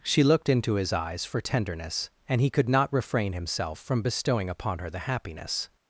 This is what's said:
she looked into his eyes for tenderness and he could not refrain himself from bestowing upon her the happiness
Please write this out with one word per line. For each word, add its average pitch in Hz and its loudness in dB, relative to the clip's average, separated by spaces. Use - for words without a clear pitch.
she - 4
looked 151 4
into 123 4
his 95 0
eyes 85 -2
for 117 -4
tenderness 92 -2
and 127 2
he 139 4
could 135 2
not 135 2
refrain 117 0
himself 85 -6
from 120 -2
bestowing 110 -2
upon 90 -4
her 90 -6
the 87 -8
happiness 92 -6